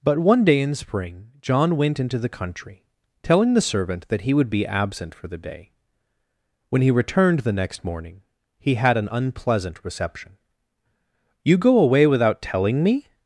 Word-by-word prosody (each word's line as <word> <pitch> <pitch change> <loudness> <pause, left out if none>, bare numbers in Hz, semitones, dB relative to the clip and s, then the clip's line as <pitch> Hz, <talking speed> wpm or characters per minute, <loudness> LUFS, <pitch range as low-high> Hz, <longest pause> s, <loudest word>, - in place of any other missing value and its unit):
But 145 +1 +2
one 215 +8 +4
day 150 -7 +5
in 140 +1 -2
spring 95 -5 -9
John 155 +6 +1
went 145 -1 -1
into 125 0 -3
the 120 +1 -5
country, 95 +1 -12 0.4
telling 215 +9 +3
the 225 - +4
servant 95 - -4
that 110 -2 -3
he 135 +2 -1
would 145 -5 +2
be 105 -1 -2
absent 100 -4 -5
for - - -16
the - - -12
day. - - -15 1.0
When 130 - +1
he 130 - +4
returned 165 +7 +2
the 115 -3 -2
next 95 -2 -6
morning 85 +2 -10 0.4
he 135 -2 -1
had 120 0 +3
an 105 -2 -3
unpleasant 120 -6 -4
reception. 95 +1 -10 1.1
"You 170 +6 +5
go 250 +5 +5
away 140 - +5
without 120 -7 +2
telling 100 +10 -1
me?" 250 +9 +1
125 Hz, 170 wpm, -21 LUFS, 100-150 Hz, 1.1 s, day